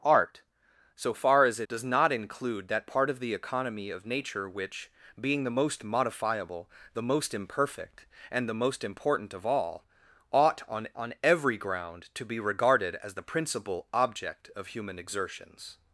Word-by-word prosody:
Art, - - +6 0.5
so - - -2
far 140 +1 +7
as 120 -1 +2
it - - -4
does 115 +1 -6
not 130 +5 +5
include 105 -2 -4
that 110 +2 -1
part 135 +1 +2
of 135 -3 -2
the 120 -3 -3
economy 120 -6 -4
of 95 - -9
nature 120 -5 -3
which, 95 - -8 0.3
being 140 0 +1
the 120 - -1
most 140 +3 0
modifiable, 110 -6 -1 0.2
the 115 - -4
most 140 +5 +1
imperfect, 140 +8 -3 0.2
and 125 -1 -1
the 110 - -2
most 125 +4 -1
important 105 0 -1
of - - -11
all, - - 0 0.5
ought - - +6
on 110 0 -5
on 115 0 -6
every 140 -10 +6
ground 85 -3 -6
to - - -6
be 115 -1 -6
regarded 105 -2 +4
as - - -10
the - - -9
principal 160 -2 -3
object - - -1
of - - -9
human 100 -6 -8
exertions. 90 -4 -7
115 Hz, 165 wpm, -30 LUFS, 105-130 Hz, 0.5 s, far